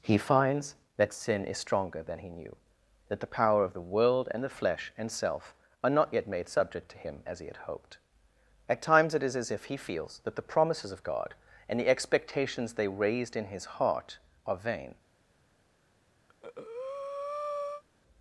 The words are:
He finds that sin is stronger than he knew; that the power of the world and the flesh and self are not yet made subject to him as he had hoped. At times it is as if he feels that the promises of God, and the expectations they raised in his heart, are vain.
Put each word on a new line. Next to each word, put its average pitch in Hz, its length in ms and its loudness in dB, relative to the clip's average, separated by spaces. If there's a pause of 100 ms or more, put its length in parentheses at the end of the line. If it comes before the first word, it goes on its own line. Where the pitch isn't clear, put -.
He 107 140 6
finds 135 580 4 (220)
that 104 160 4
sin 101 320 -2
is - 140 -6
stronger 92 420 -2
than 82 180 -10
he 95 100 -12
knew; 85 260 -14 (520)
that 101 120 -4
the - 140 -8
power 107 300 6
of 90 100 -2
the 87 140 -10
world 120 440 2
and 120 120 -2
the 135 60 -4
flesh - 480 -2
and 110 140 -6
self 80 420 -4 (300)
are 127 80 4
not 147 200 4
yet 113 160 0
made 90 220 -4
subject - 400 -2
to - 80 -20
him 73 280 -12
as - 140 -8
he 78 60 -12
had - 120 -14
hoped. - 400 -12 (720)
At 127 100 2
times 160 340 8
it 139 80 2
is 131 140 0
as 120 140 -2
if 104 140 -2
he 139 120 -6
feels - 480 -6
that 110 120 -4
the - 120 -6
promises 156 420 2
of 95 140 -10
God, 67 300 -2 (340)
and 113 100 0
the 120 100 2
expectations 127 880 0
they 107 140 0
raised 107 480 0
in 110 100 -4
his 95 300 -10
heart, 95 420 0 (280)
are 101 100 0
vain. 90 380 -6 (3250)